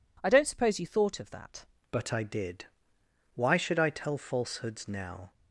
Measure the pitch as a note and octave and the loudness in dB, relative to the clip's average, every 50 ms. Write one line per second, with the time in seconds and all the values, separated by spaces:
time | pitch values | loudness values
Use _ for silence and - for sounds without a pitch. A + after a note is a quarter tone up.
0 | _ _ _ - - F#3+ A3 C#4 D4+ - - - B3 A3+ G3 - F3 - - - | _ _ _ -4 2 6 8 8 6 6 -2 2 2 2 2 0 -6 -2 2 2
1 | G#3 G3+ - - G2+ - - F2+ F2 - - - - _ _ _ _ _ - A#2 | 2 2 0 -8 -12 -12 -14 -16 -16 -16 -18 -20 -20 _ _ _ _ _ -4 -4
2 | - - B2 A2+ A2+ G#2 - A2 G2 F2 F2+ - - - _ _ _ _ _ _ | -2 -2 -4 -4 -4 -4 -4 -4 -4 -4 -8 -12 -16 -20 _ _ _ _ _ _
3 | _ _ _ _ _ _ _ - A#2+ C3 E3 F3 - - F3 E3 D#3+ D#3 - - | _ _ _ _ _ _ _ 0 4 4 4 4 2 0 2 2 2 2 0 -4
4 | - D3+ D3 C3+ - - C3+ B2 A#2+ - - - - A#2 A2 A2 - - G2+ G2 | -4 -4 -4 -4 -4 -2 -2 -2 -2 -2 -6 -6 -6 -8 -8 -8 -10 -8 -6 -6
5 | F#2+ F2+ F2 F#2 F#2 - _ _ _ _ | -6 -8 -10 -12 -14 -18 _ _ _ _